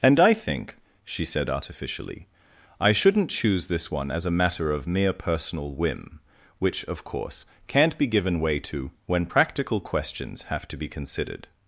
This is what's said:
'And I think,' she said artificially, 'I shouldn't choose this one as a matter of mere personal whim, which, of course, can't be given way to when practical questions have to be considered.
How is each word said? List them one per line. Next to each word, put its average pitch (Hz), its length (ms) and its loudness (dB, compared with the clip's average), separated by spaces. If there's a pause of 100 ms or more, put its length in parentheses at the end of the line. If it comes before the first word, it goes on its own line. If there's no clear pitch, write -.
'And 139 160 6
I 208 140 8
think,' 71 420 -4 (300)
she - 180 -6
said 76 240 0
artificially, - 800 -6 (520)
'I 104 140 6
shouldn't 196 360 4
choose 95 380 2
this 87 240 -2
one 69 180 -2
as 82 160 -2
a 90 60 0
matter 85 400 2
of 73 160 -2
mere 92 260 2
personal 80 580 -4
whim, 69 480 -4 (380)
which, - 280 0
of - 180 -8
course, - 420 -6 (220)
can't 143 320 2
be 143 80 2
given 92 320 2
way 78 200 0
to 69 300 -6 (160)
when 87 220 0
practical 135 560 0
questions 67 640 -6
have - 260 -6
to - 80 -6
be 73 100 -6
considered. 71 640 -6 (180)